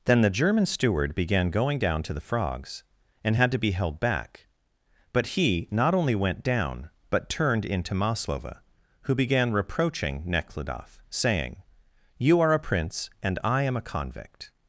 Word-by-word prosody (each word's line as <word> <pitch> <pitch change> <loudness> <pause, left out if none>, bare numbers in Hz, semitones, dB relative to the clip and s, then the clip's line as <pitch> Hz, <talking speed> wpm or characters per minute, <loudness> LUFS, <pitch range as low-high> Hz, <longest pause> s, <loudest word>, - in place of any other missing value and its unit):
Then 120 -1 +6
the 105 - +6
German 190 - +3
steward 95 - +1
began 90 +1 +1
going 135 - +1
down 80 -7 0
to - - -6
the 75 - -7
frogs, 70 - -4 0.4
and 110 0 +2
had 125 +2 +4
to 130 - +1
be 110 -3 +1
held 85 -5 -3
back, - - -2 0.7
but - - +1
he 85 -2 +1
not 120 - +3
only 160 -10 +3
went 95 -3 -1
down 85 - -2 0.2
but - - 0
turned 115 -9 +1
into 95 -1 -3
Maslova, 100 - -2 0.4
who 135 - 0
began 130 -2 +2
reproaching 100 - -1
Nekhludoff, 85 -3 -5
saying, - - 0 0.6
"You 165 +7 +6
are 160 -1 +5
a 155 - +3
prince, 85 - -3
and 95 -2 -1
I 130 +5 +2
am 130 -2 -1
a 115 - -3
convict." 70 - -9
105 Hz, 165 wpm, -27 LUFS, 85-130 Hz, 0.7 s, Then